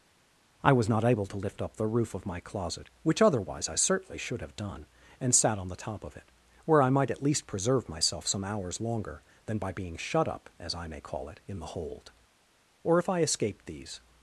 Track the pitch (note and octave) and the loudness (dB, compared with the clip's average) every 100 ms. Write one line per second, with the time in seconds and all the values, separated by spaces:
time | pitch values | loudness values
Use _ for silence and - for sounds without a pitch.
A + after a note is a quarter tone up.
0 | _ _ _ _ _ _ C#3+ C3 A2 A2 | _ _ _ _ _ _ 4 6 4 4
1 | A#2 A#2 G2 G2+ G2 - G2+ - A2 A#2 | 4 2 0 -4 -6 -6 -8 -4 0 0
2 | A2+ F#2+ F#2+ D#2+ - G#2 F2 - - _ | 0 -4 -6 -8 -8 -6 -4 -6 -12 _
3 | D#3+ D#3 A3 C3 E2+ D2+ - D#2+ - F#3+ | -2 6 6 4 -2 -6 -4 0 2 0
4 | - - - B2 D2+ - G2+ D2 D2 _ | -2 -10 -6 -6 -8 -8 -8 -8 -14 _
5 | - - B2+ A#2+ C3 G#2 F#2 F2+ - G#2 | -20 -2 4 4 4 0 -6 -8 -8 -8
6 | D#2 - _ _ _ _ - D#3 B2+ C#3 | -12 -16 _ _ _ _ 4 6 8 6
7 | C3+ - C#3 D3 - G2+ G2+ C3 - D#2+ | 2 0 0 0 -2 -2 2 2 0 -2
8 | - F2 - G#2 G2 G#2+ F2+ - A2+ A#2 | -2 -2 -4 -4 -4 -4 -6 -6 -4 -4
9 | E2+ C#2+ _ _ - A2 F#2+ F#2 F2+ E2 | -6 -12 _ _ -6 -2 -2 -4 -8 -8
10 | - D#3+ D3 - - _ E2+ E2+ E2 D2+ | -2 0 0 -4 -12 _ -10 -8 -8 -10
11 | - D2 D2 - - F#2+ D2+ F#2+ D2+ B1+ | -8 -8 -8 -14 -12 -10 -8 -8 -8 -10
12 | - _ _ _ _ _ _ _ F3 E3+ | -16 _ _ _ _ _ _ _ 4 4
13 | F3 F3+ D3+ - A2 F#2 - D2+ C2 - | 4 0 0 2 -2 -4 -12 -12 -12 -16
14 | _ _ | _ _